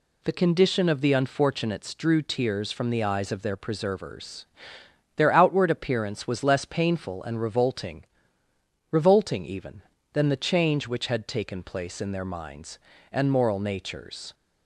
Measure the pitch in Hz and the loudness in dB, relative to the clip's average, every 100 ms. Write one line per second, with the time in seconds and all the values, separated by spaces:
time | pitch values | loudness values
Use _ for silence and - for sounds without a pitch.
0 | _ _ - - 175 170 185 - 175 143 | _ _ -6 2 2 6 4 4 2 2
1 | 143 135 131 - 143 - 113 98 - - | 4 2 0 2 0 2 -4 -4 -10 -4
2 | 160 160 147 - 117 101 104 - 123 117 | 0 0 0 -2 -2 -2 -4 -4 -2 0
3 | 104 98 101 104 107 98 - 101 101 92 | 0 0 -2 -4 -4 -6 -6 -4 -4 -6
4 | 80 - - - - _ - - - _ | -8 -14 -16 -18 -20 _ -20 -20 -20 _
5 | _ - 151 139 180 180 180 156 - 120 | _ 2 6 8 6 6 2 0 -2 -2
6 | 104 104 - 120 139 139 - - 170 170 | -2 -6 -6 0 2 2 2 0 0 0
7 | - 92 - 117 113 113 123 - 95 78 | -4 -8 -6 -4 -2 2 0 0 -10 -12
8 | - _ _ _ _ _ _ _ _ 160 | -20 _ _ _ _ _ _ _ _ 4
9 | 165 208 - 107 73 95 73 95 _ _ | 6 6 4 -6 -6 -8 -10 -18 _ _
10 | _ 151 147 139 - 180 165 147 120 120 | _ 0 0 0 0 2 2 0 -2 -6
11 | - 120 - 120 98 92 - 95 90 - | -2 -4 -2 -6 -4 -8 -8 -8 -8 -6
12 | 101 98 92 87 78 71 - - _ - | -6 -4 -6 -8 -10 -14 -16 -20 _ -20
13 | _ 131 139 135 120 98 104 98 - 71 | _ -2 2 4 2 0 -2 -4 -8 -12
14 | 50 - - _ _ _ | -14 -16 -16 _ _ _